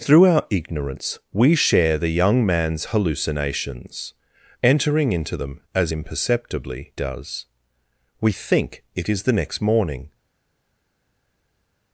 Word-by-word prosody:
Through 155 +9 +8
our 170 -5 +4
ignorance 75 - -4
we 120 - +5
share 80 - +4
the 85 - -1
young 95 +9 +3
man's 80 -5 0
hallucinations, 75 - -3 0.5
entering 145 +1 +3
into 80 -3 -3
them 70 +3 -8
as 90 -4 +1
imperceptibly 80 - -3
does. 65 -2 -6 0.8
We 110 - +3
think 95 - -2
it - - -4
is 105 -3 0
the 130 +5 +2
next 100 - -2
morning. 90 - 0
90 Hz, 110 wpm, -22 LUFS, 75-115 Hz, 0.8 s, Through